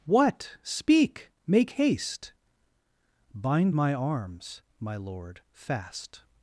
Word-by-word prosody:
"What? 280 - +2
speak, 310 -2 +2
make 220 +8 +4
haste." 410 - -2 1.0
"Bind 150 - +1
my 145 -2 +1
arms, 125 - -6 0.2
my 110 -1 -8
lord, 90 -3 -12
fast." - - -9
155 Hz, 95 wpm, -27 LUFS, -, 1.0 s, make